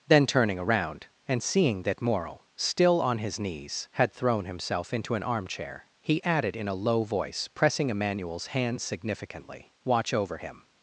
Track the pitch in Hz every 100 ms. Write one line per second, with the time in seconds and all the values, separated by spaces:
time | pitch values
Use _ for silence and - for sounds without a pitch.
0 | - 151 135 135 110 90 90 110 113 -
1 | - _ - 127 - 196 156 98 95 95
2 | 120 101 82 - _ - - - 175 170
3 | 127 117 107 - 98 78 71 - - -
4 | 123 - 123 110 92 90 - 90 87 120
5 | - 110 104 117 92 - 73 - - _
6 | - 156 180 160 110 110 101 95 107 113
7 | 107 101 78 - - - 151 - 139 101
8 | 104 101 87 85 - 131 120 117 - 98
9 | 110 101 104 - - 127 - _ 131 120
10 | - 120 95 82 78 - _ _